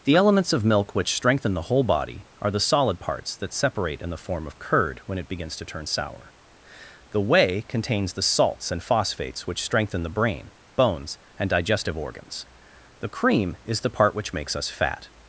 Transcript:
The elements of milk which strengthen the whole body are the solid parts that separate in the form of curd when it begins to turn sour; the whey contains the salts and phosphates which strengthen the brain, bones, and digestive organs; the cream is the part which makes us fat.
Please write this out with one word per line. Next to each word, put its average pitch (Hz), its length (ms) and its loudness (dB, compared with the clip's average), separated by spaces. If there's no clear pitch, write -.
The 139 120 6
elements 196 360 6
of 117 140 2
milk 104 300 4
which 95 180 0
strengthen 127 400 2
the 85 140 -2
whole 131 160 2
body 78 420 0
are 104 80 0
the 101 100 0
solid 131 400 2
parts - 380 -6
that - 160 -8
separate 87 480 -2
in 87 80 -6
the 82 80 -6
form 80 300 -6
of 71 100 -12
curd 82 480 0
when 95 140 -4
it 87 80 -8
begins 85 300 -8
to - 80 -10
turn 78 200 -10
sour; - 480 -8
the 104 100 0
whey 107 480 2
contains 104 460 -2
the 98 80 -6
salts - 500 0
and 87 100 -4
phosphates - 640 -2
which 90 160 -4
strengthen 107 400 0
the 82 140 -4
brain, 101 360 -2
bones, 85 400 2
and 98 140 -2
digestive 90 480 0
organs; - 480 -10
the 113 100 -6
cream 127 560 2
is 110 160 -4
the - 80 0
part 104 260 4
which 104 160 -6
makes 76 240 -6
us 73 140 -6
fat. - 400 -4